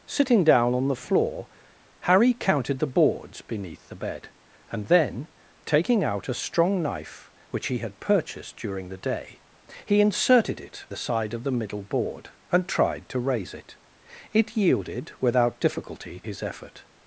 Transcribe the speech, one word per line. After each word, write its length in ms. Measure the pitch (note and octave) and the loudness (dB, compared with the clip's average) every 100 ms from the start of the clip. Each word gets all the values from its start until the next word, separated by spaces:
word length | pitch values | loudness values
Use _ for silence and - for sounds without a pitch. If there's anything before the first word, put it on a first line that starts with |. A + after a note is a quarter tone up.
Sitting 380 | - - C4+ A#3 | -6 -2 4 6
down 300 | D#3 B2+ A#2+ | 6 6 4
on 140 | B2+ C3+ | 2 0
the 80 | |
floor 520 | C3+ - F3+ F2 D#2+ - - - _ _ _ | -4 0 2 2 -4 -12 -18 -20 _ _ _
Harry 320 | - F#3+ B3 | 2 4 4
counted 460 | A#3 - D3+ B2 C3 | 2 0 0 0 -2
the 80 | C#3+ | 0
boards 540 | F3 C#3+ - D#2+ - | 4 4 2 -10 -18
beneath 480 | - G#2+ F#2+ D#2 - | -8 -8 -8 -12 -16
the 60 | |
bed, 340 | F#2+ G#2 D2+ - _ _ _ _ | -8 -8 -8 -12 _ _ _ _
and 160 | G#2+ G#2+ | -8 2
then 400 | F3 B2 A2 D#3 _ _ _ | 2 2 -4 -12 _ _ _
taking 380 | - D#3 F3+ A#3 | 0 0 2 2
out 240 | C3+ G2+ - | 2 -2 -4
a 60 | |
strong 480 | A#2+ - - F3 G3 | -6 -2 0 2 2
knife 500 | D3+ E2 D#2 - - _ _ | -2 -6 -10 -18 -20 _ _
which 160 | A#2 - | -6 -4
he 100 | B2 | -4
had 220 | G#2+ - | -6 -8
purchased 580 | - G3+ - - - - | 0 0 0 -12 -16 -8
during 320 | G#2 G2 F2+ | -6 -6 -8
the 80 | F#2+ | -6
day 440 | C3 G#2 C2+ - _ _ - - | -4 -4 -6 -20 _ _ -20 -20
he 160 | - G#3 | 0 4
inserted 580 | G#3 - - B3 - - | 4 2 4 4 4 -6
it 260 | - - - | -10 -16 -12
the 80 | G2+ | -10
side 360 | - A#2 A2 | -2 -2 -2
of 120 | A#2 | -4
the 80 | C3 | -2
middle 320 | B2 G#2+ G#2 | -2 -2 -8
board 460 | G2+ C3 F#2+ C#2+ - _ _ | -4 -2 -2 -6 -16 _ _
and 160 | F3+ F3+ | 0 0
tried 400 | - G2 D2+ - | 0 0 0 -6
to 120 | B2+ | -4
raise 340 | B2+ A#2+ F2+ | 0 -2 -4
it. 240 | D2+ - - _ _ - - - | -12 -16 -20 _ _ -20 -20 -2
It 260 | A3 G#3+ A3 | 0 0 2
yielded 540 | F#3+ A#2 E2+ F#2+ D3+ - | 2 2 0 -8 -8 0
without 400 | B2+ B2 A#2+ - | 2 4 2 2
difficulty 600 | E3 - - - F2+ F2+ | -2 -2 -10 -12 -10 -10
his 200 | A2 G2 | -8 -6
effort. 440 | G2 - - - - _ | -6 -8 -16 -18 -20 _